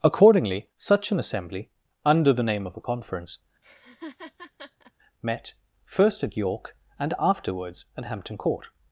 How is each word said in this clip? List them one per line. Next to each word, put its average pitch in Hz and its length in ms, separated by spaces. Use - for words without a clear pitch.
Accordingly, 151 640
such - 340
an 190 80
assembly, 92 500
under 151 300
the 120 100
name 107 220
of 92 100
a - 60
conference, 110 560
met, - 340
first - 380
at - 140
York, 101 400
and 151 200
afterwards 92 680
at 110 80
Hampton 110 320
Court. - 300